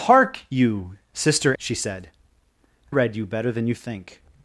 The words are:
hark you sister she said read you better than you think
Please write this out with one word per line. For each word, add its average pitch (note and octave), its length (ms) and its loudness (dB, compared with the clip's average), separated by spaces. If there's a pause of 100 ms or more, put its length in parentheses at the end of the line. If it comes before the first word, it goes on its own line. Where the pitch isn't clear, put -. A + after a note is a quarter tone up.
hark B3+ 340 4 (100)
you G#2 480 0 (160)
sister D3 420 2
she - 200 -6
said F#2+ 340 -8 (800)
read A#2+ 260 0
you A2 100 -4
better A2 260 -4
than A2+ 160 -2
you A#2+ 60 0
think G#2+ 480 -10 (240)